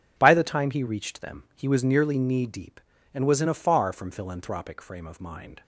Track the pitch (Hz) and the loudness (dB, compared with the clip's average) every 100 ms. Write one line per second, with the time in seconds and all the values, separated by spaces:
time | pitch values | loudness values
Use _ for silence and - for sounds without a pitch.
0 | _ _ 135 170 160 151 143 143 123 107 | _ _ 8 8 2 -2 -2 -4 -4 -6
1 | - - 78 71 - _ 139 135 131 135 | -8 -12 -14 -16 -20 _ 0 2 4 2
2 | 151 139 127 127 120 98 82 - _ _ | 2 0 0 0 -2 -8 -14 -20 _ _
3 | _ 139 135 143 160 156 - 160 98 - | _ -2 2 2 2 0 2 2 2 -4
4 | 92 98 92 90 - 92 - - - 90 | -10 -8 -8 -10 -8 -8 -8 -16 -16 -14
5 | 80 - 87 85 - 117 | -14 -14 -14 -14 -16 -20